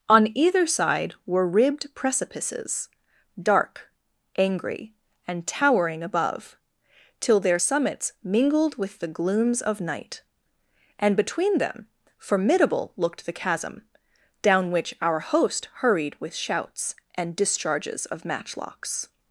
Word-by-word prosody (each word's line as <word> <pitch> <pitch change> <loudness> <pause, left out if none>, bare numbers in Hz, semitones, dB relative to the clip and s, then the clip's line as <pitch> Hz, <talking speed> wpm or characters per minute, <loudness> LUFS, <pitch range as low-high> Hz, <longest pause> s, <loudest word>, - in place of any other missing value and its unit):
On 220 0 +8
either 355 +5 +4
side 330 - +1
were 185 0 +2
ribbed 280 +9 +2
precipices, 265 -1 -2 0.5
dark, - - +2 0.4
angry, 190 +3 -1 0.3
and 175 -1 -6
towering 175 - +2
above, 170 - -3 0.6
till 225 -5 +5
their 180 -2 +2
summits 275 +10 +1
mingled 285 +10 +2
with 195 0 -6
the 170 - -4
glooms 215 +9 +1
of 215 -1 -3
night; 445 - -7 0.8
and 205 -1 +3
between 345 - +2
them 225 -3 -4 0.3
formidable 335 - +2
looked - - -3
the - - -4
chasm, - - -4 0.5
down 185 -3 +4
which 170 -2 -1
our 165 -1 +1
host 305 - +1
hurried 175 - +2
with - - -8
shouts - - -3 0.2
and 170 -2 -4
discharges 200 +1 0
of - - -9
matchlocks. - - -6
210 Hz, 120 wpm, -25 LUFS, 180-285 Hz, 0.8 s, On